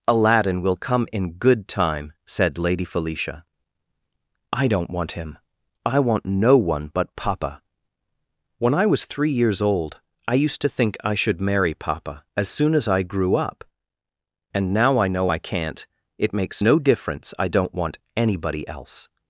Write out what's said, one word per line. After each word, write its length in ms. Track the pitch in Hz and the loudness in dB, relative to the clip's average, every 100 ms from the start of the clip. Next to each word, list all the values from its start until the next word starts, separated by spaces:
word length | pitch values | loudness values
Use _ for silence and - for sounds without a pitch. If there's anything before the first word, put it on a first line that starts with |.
| - | 2
"Aladdin 560 | 117 107 113 98 92 | 4 6 4 4 0
will 140 | 92 92 | 0 -2
come 300 | - 123 117 | 0 0 0
in 200 | 107 90 | -2 -4
good 340 | 90 123 117 92 | 2 2 2 0
time," 460 | 101 85 76 73 _ | -2 0 -2 -8 _
said 320 | - - 90 71 | -8 0 0 2
Lady 280 | 85 90 | 0 0
Felicia. 600 | 90 90 80 80 - 78 _ _ _ _ _ _ _ _ _ _ _ | 0 -2 -4 -4 -6 -8 _ _ _ _ _ _ _ _ _ _ _
"I 160 | 120 131 | -2 0
don't 220 | 98 87 | 0 -2
want 220 | 87 82 | -6 -6
him. 260 | - 80 73 _ _ _ _ | -6 -10 -12 _ _ _ _
I 140 | 120 135 | -2 0
want 260 | 127 110 | 2 0
no 320 | - 98 113 135 | 0 0 4 4
one 320 | 87 76 76 | 4 -2 -2
but 260 | 92 90 | -4 -4
Papa. 460 | - 104 92 71 69 _ _ _ _ _ _ _ _ _ _ | -4 -6 -4 -6 -8 _ _ _ _ _ _ _ _ _ _
When 160 | 120 | 0
I 140 | 151 214 | 2 2
was 180 | 151 | 2
three 260 | - - 151 | -2 -2 -2
years 300 | 127 117 95 | 2 2 2
old 400 | 104 98 78 - _ _ - | 0 0 -2 -10 _ _ -2
I 60 | |
used 260 | 131 147 - | 0 0 -2
to 80 | 139 | -4
think 280 | - 110 - | 0 -2 0
I 100 | 107 | -2
should 260 | 104 - 87 | 0 0 0
marry 360 | 98 101 90 | 0 2 0
Papa 480 | 76 - 78 76 73 _ | -2 -4 -4 -6 -12 _
as 140 | - 98 | -4 -4
soon 240 | - 151 | 0 2
as 140 | 156 113 | 2 2
I 160 | 95 | 0
grew 320 | 90 98 92 | 0 0 2
up; 280 | 117 147 - - _ _ _ _ _ _ _ _ | 0 -2 -10 -20 _ _ _ _ _ _ _ _
and 180 | 101 95 | -4 0
now 240 | 104 123 131 | 2 2 2
I 100 | 98 | 0
know 220 | 92 92 | 0 0
I 120 | 82 | -2
can't, 460 | - 90 80 - - _ _ _ | -4 -4 -4 -6 -18 _ _ _
it 160 | 110 | -2
makes 300 | 101 92 - | -2 -4 0
no 180 | 107 156 | 2 4
difference 540 | 139 117 - 69 - - | 4 0 -2 -6 -8 -4
I 100 | 92 | 0
don't 260 | 98 92 | 0 0
want 240 | 90 82 - _ - | -2 -4 -6 _ -2
anybody 500 | 117 92 78 76 - | 0 0 -4 -6 -8
else." 400 | 76 62 - - _ | -10 -10 -10 -12 _